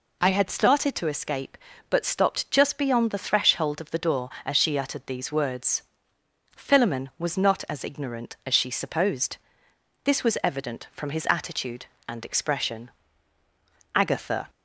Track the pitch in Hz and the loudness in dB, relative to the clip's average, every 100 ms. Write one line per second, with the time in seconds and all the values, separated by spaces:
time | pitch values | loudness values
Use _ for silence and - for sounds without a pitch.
0 | _ _ 185 190 196 - 226 277 285 - | _ _ 2 2 0 4 4 4 2 -2
1 | 160 147 - 135 135 - - - _ - | -4 -4 -4 -4 -6 -14 -20 -20 _ 0
2 | - - 190 - - - 285 - 277 247 | 0 2 2 2 0 4 4 2 2 2
3 | 233 202 - 214 - - 156 147 156 165 | 2 -2 0 2 2 2 -2 -2 -6 -2
4 | 170 135 127 - - 147 165 143 131 139 | 0 0 -4 -10 -4 0 0 0 -2 -8
5 | - 127 127 151 139 127 - - _ _ | -6 -6 -2 0 0 -2 -4 -4 _ _
6 | _ _ _ _ _ - - 277 226 131 | _ _ _ _ _ -20 4 6 6 2
7 | 135 _ 170 190 196 190 - 147 - 143 | -4 _ -2 2 2 2 -2 -6 -6 -6
8 | 135 117 117 - - - 131 - 139 156 | -6 -6 -10 -10 -2 -2 0 -6 -4 0
9 | 196 131 - - _ _ _ _ _ _ | 2 0 -6 -8 _ _ _ _ _ _
10 | - 277 240 - 180 135 135 117 - - | 0 2 2 2 -2 -2 -6 -8 -12 -8
11 | 143 156 - 170 - - 127 120 - _ | -4 -2 0 0 -2 -6 -6 -8 -14 _
12 | - 117 - - - 139 - 110 123 _ | -10 -8 -6 -4 -2 -2 -2 -6 -12 _
13 | _ _ _ _ _ _ _ _ _ - | _ _ _ _ _ _ _ _ _ 0
14 | 196 135 - 107 107 _ | 2 0 0 -4 -4 _